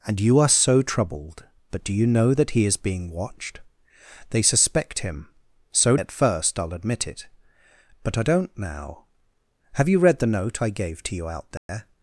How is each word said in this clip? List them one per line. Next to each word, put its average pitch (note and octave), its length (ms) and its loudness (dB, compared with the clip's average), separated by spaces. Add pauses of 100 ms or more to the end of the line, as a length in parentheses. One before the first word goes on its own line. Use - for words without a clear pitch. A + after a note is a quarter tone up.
And G#2 140 -2
you A#2 200 6
are D3 100 4
so C3 320 4
troubled. E2 640 -6 (240)
But - 140 -8
do G2+ 100 -4
you G#2+ 120 2
know A#2 280 4
that D3 180 2
he A2+ 140 4
is G2+ 120 0
being F2+ 340 -6
watched? - 480 -10 (720)
They A2+ 100 0
suspect - 580 0
him. D2+ 300 -8 (420)
So - 280 4
at - 120 -6
first, F#2 480 0
I'll E2+ 160 -6
admit G2+ 320 -4
it. - 200 -14 (760)
But - 160 -4
I A2+ 40 0
don't E3+ 360 0
now. D2 460 -10 (680)
Have C#3+ 140 0
you F#3 120 2
read F3 200 4
the B2 80 2
note G#2+ 340 -2
I A#2 80 -2
gave F2+ 340 -8
to - 120 -8
you E2 140 -8
out D#2+ 240 -12
there?" - 360 -12 (140)